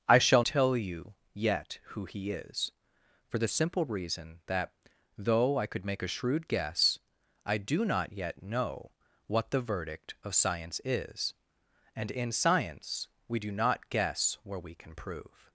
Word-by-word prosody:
I 120 - +12
shall 125 -1 +8
tell 130 -1 +4
you 100 -2 -5 0.2
yet - - -1
who 100 - -7
he 100 +1 -6
is, 100 - -3 0.6
for - - -2
the 115 0 +1
simple 165 - +1
reason 85 - -5
that, 95 -1 -1 0.4
though 115 +6 +3
I 105 - 0
could 90 - -6
make 100 -1 -3
a - - -1
shrewd 140 - -1
guess, 80 -1 +4 0.5
I 105 +1 +2
do 145 - 0
not 205 - 0
yet 95 -5 -6
know 120 +4 -3 0.4
what 115 +1 0
the 135 - +2
verdict 90 -10 -5
of - - -4
science 85 -3 +3
is, - - -2 0.6
and 110 -2 -4
in 120 -2 -3
science - - +2 0.2
we 115 0 -1
do 105 -1 -6
not 110 +3 +1
guess - - +2
where 100 -1 -7
we 85 -1 -13
can 80 0 -18
prove. - - -11
105 Hz, 160 wpm, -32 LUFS, 90-120 Hz, 0.6 s, I